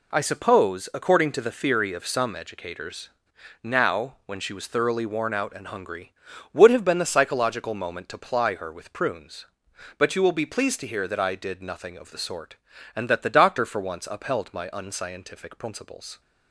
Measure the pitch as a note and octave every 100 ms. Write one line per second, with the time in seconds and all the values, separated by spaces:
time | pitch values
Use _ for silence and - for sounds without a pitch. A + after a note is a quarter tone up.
0 | _ D#3 - C#3+ - A#3+ G#2+ F#2 - C3
1 | - F3+ D3+ C3 A2+ - C#3+ A#2 G2+ F2
2 | - C3 B2 F2 E2+ - F2 D#2+ D#2+ -
3 | - _ _ _ - - A2+ B2+ A2+ F#2+
4 | C3 _ - G2 - G2 - A#2+ A#2+ A#2
5 | A2+ G#2+ A2 G#2 G#2 G2+ F#2+ G#2 F2 E2+
6 | F2+ _ - - - C3+ A3 B3 F#3 F3
7 | E3 C#3+ C#3 C3+ A2+ A2+ A2 G#2 F2+ F2
8 | F#2 - - B2 A#2 F2+ E2 E2 - -
9 | E3 E2+ D2+ - - _ _ _ - -
10 | C#3+ F#3+ F#3 D#3+ D3 - C4+ - A#2+ A2
11 | F#2 G2+ F#2+ F#2+ G2 F#2 F#2 F2 F2+ F2
12 | D#2 E2+ - F2+ D#2 - _ - - -
13 | A#2+ A#2 A#2 C#3+ F#3 D#3 A2+ G#2+ F#2+ F2
14 | - G#2 - B2 F#2 F#2 F2 G2+ F#2+ -
15 | F2+ F2+ F2+ - - - A#2 G#2 - -
16 | - - _ _ _